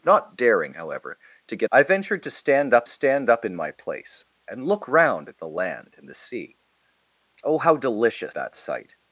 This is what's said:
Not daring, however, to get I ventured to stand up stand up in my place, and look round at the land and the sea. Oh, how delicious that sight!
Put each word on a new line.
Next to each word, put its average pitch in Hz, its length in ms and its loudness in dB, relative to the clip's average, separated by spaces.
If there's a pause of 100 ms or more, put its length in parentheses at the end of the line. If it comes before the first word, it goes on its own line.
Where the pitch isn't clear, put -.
Not 185 320 2
daring, 95 380 2
however, 78 460 -10 (260)
to - 100 -10
get 110 160 -2
I 135 120 6
ventured 190 400 0
to 139 80 -8
stand 139 420 0
up 120 160 4
stand 135 420 0
up 117 160 2
in 95 100 -6
my 78 180 -8
place, - 520 -12 (240)
and 127 180 -12
look 202 220 -2
round 127 400 2
at - 100 -20
the 82 100 -10
land 80 500 -6
and - 100 -20
the - 60 -18
sea. - 420 -10 (880)
Oh, 156 140 0
how 156 180 4
delicious 113 600 -2
that 67 220 -8
sight! - 420 -10 (140)